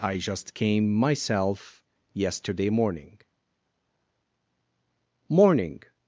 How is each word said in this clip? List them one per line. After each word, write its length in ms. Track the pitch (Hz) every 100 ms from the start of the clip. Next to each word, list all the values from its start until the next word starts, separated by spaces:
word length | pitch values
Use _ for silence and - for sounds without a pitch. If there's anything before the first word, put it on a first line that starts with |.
I 140 | 101 98
just 380 | 90 98 -
came 360 | - 107 107 104
myself 920 | 104 135 143 - 104 95 95 - - _ _ _
yesterday 560 | - 92 - - 92 101
morning 500 | 110 110 82 67 104 _ _ _ _ _ _ _ _ _ _ _ _ _ _ _ _ _ _ _ _ _
morning. 540 | 160 202 147 85 - - _